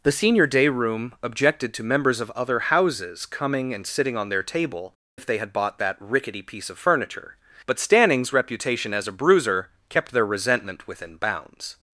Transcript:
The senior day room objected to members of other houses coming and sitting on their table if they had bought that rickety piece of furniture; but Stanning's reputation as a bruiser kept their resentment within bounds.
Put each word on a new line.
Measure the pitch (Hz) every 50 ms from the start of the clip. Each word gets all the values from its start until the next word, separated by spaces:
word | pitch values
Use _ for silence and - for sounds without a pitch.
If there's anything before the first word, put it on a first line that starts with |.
| _
The | 143
senior | 139 - 208 220 233 214 160
day | 139 131 135 139
room | 147 131 123 117 113 110 110 117 120 - _
objected | - 120 113 - 135 147 156 - 135 117 -
to | - 110
members | 113 135 143 139 135 123 113
of | 120 107
other | - 117 123 127 123 117
houses | - - 156 175 185 175 135 98 95 87 87 - -
coming | - - - 143 139 139 135 131 131
and | 120 98 95
sitting | - - - 139 135 120
on | 113 101 101
their | 101 95
table | 95 - - 165 170 143 87 85 92 95 _ _ _ _ _
if | - -
they | - 117 107
had | 110 101
bought | 101 104 101 101 - _
that | 104 95 98 _
rickety | 101 101 120 135 - 117 101 101
piece | 95 - - 104 - -
of | 92
furniture; | - - 180 170 139 107 - - - - - - _ _ _ - - -
but | - 127 -
Stanning's | - - 202 233 240 196 143 127 127 - 139
reputation | 131 127 - 120 104 - 131 120 113 - 113
as | 101 104 98
a | 107
bruiser | 95 92 135 170 196 180 127 110 95 92 92 - _ _ _ _
kept | - 165 - -
their | 123 123 110
resentment | 101 104 98 95 123 123 117 98 98 92 - -
within | - 87 - 87 85 82
bounds. | 82 - 110 98 80 - - - _ - - - _ _ _ _